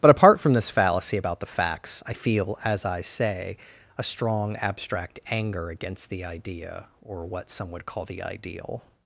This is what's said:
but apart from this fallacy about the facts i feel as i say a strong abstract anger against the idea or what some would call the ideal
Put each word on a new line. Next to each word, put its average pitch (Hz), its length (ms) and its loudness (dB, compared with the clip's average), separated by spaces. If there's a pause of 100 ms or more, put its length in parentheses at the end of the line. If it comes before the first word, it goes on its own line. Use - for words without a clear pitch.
but 151 80 12
apart 185 300 10
from 147 140 4
this 117 180 2
fallacy 92 440 0
about 90 240 -2
the - 60 -6
facts - 600 -4
i 120 60 -6
feel 104 500 0
as 107 220 0
i 90 160 -2
say 92 560 -2 (420)
a - 40 -4
strong 107 540 0
abstract - 680 -4
anger 104 420 -2
against 90 400 -10
the 90 160 -8
idea 85 640 -10 (160)
or 92 220 -10
what 90 260 -8
some 95 180 -6
would 85 160 -10
call - 200 -6
the 90 180 -10
ideal - 600 -10 (220)